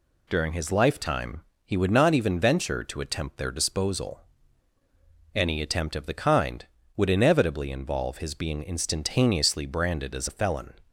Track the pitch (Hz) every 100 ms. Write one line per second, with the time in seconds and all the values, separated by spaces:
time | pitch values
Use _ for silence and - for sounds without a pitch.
0 | _ _ _ 90 80 82 - 95 127 -
1 | - 65 60 78 - _ _ 95 92 117
2 | 165 151 107 87 110 170 - 64 57 73
3 | 71 - 69 - 67 64 - - 98 92
4 | 55 - - _ _ _ _ _ _ _
5 | _ - - 107 85 78 76 87 80 78
6 | 73 - 147 151 67 60 - _ _ -
7 | 95 95 131 160 87 73 69 67 67 69
8 | 64 - 80 71 82 73 76 85 - 80
9 | 76 - 127 87 69 - 71 78 87 80
10 | 67 65 - - 101 71 62 - _